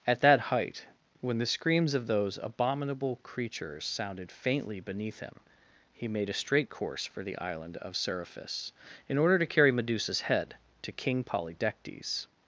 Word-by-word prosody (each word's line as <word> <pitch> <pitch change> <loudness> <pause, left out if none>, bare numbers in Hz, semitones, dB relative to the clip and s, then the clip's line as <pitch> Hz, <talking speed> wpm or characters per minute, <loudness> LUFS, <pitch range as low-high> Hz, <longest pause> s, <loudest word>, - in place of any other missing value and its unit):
At 125 -1 +4
that 140 -1 +10
height, 115 - -1 0.4
when 125 -2 -1
the 120 - +1
screams 165 +4 +3
of 125 -5 0
those 100 -3 +1
abominable 135 +2 -1
creatures 110 -11 -6
sounded 95 -4 -4
faintly 125 -6 -2
beneath 105 +3 -7
him, - - -11 0.6
he 120 - -6
made 105 -2 -2
a - - -2
straight 140 +6 +2
course - - -5
for - - -9
the - - -7
island 85 -1 -7
of - - -4
Seriphus, 90 -2 -4 0.4
in 140 - 0
order 170 +6 +7
to 170 - +3
carry 145 -3 +7
Medusa's 115 -3 0
head - - 0 0.3
to - - -7
King 130 -2 -1
Polydectes. 85 -4 -3
120 Hz, 160 wpm, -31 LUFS, 100-140 Hz, 0.6 s, that